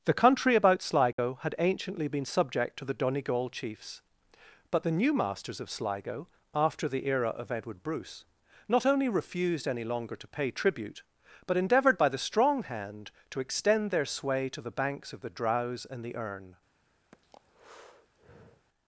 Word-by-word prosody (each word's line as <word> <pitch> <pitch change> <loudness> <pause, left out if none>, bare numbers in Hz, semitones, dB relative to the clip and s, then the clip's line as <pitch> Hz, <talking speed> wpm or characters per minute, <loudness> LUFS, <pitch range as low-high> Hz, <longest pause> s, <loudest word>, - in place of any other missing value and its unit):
The - - +5
country 255 0 +6
about 190 -4 +7
Sligo 125 -3 +2
had 155 - -2
anciently 185 -2 0
been 145 -2 -3
subject 125 -4 0
to 135 - -10
the 135 - -2
Donegal 130 -2 -1
chiefs, 110 -3 -9 0.7
but - - +2
the - - -1
new 215 - +3
masters 100 - -2
of - - -9
Sligo, 100 - -5 0.3
after 155 0 +1
the 135 -1 -4
era 130 -4 +1
of 120 +3 -8
Edward 110 -5 -6
Bruce, 160 0 -7 0.4
not 245 +3 +3
only 275 -1 +4
refused 180 - -1
any 120 -3 -2
longer 120 0 -5
to - - -16
pay 145 -3 -3
tribute, 115 - -2 0.4
but 180 - +1
endeavoured 255 +9 +5
by 150 -3 +6
the 135 - -5
strong 250 - +3
hand 105 - -10 0.2
to - - -6
extend 210 +10 +2
their 150 - +2
sway 135 -1 -2
to - - -9
the 120 - -9
banks 140 +3 -4
of - - -13
the - - -8
Drowse 120 +1 -2
and 125 -3 -11
the 120 - -8
Erne. 100 -5 -8
135 Hz, 160 wpm, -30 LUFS, 120-185 Hz, 0.7 s, about